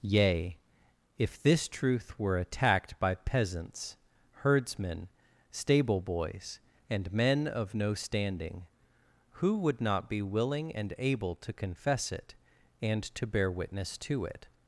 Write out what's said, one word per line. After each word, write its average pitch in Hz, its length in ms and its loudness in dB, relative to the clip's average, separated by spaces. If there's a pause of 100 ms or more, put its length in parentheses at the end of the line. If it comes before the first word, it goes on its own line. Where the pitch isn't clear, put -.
Yea, 95 560 4 (600)
if - 240 0
this 151 240 6
truth - 520 -2
were 98 160 2
attacked 95 640 0
by 92 140 2
peasants, 90 840 -4 (400)
herdsmen, 98 720 0 (440)
stable 123 500 2
boys 90 580 -4 (300)
and 95 240 -4
men 135 340 2
of 113 280 -4
no 104 180 0
standing, 90 720 -4 (680)
who 196 220 0
would 156 240 0
not 101 300 0
be 104 140 -2
willing 127 520 -2
and 104 260 -6
able 110 360 0
to - 160 -10
confess 107 640 -2
it - 220 -10 (460)
and 110 220 0
to - 240 -6
bear 98 240 2
witness 92 460 -6
to 131 280 -4
it? - 220 -10 (200)